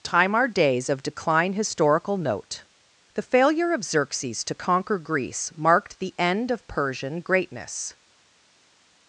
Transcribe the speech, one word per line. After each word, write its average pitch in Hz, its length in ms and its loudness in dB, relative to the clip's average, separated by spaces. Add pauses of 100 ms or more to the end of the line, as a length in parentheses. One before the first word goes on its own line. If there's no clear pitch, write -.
Time 185 320 2
our 247 120 2
DAYS 139 420 2
OF 135 140 -2
DECLINE 165 500 0
HISTORICAL 180 640 0
NOTE 127 480 -6 (480)
The - 80 -4
failure 302 500 2
of 277 120 -2
Xerxes 139 640 -2
to - 100 -6
conquer 185 420 0
Greece 147 580 -6
marked 165 440 2
the 185 180 -8
end 190 340 0
of 233 160 -6
Persian 139 540 -4
greatness. - 760 -4 (1120)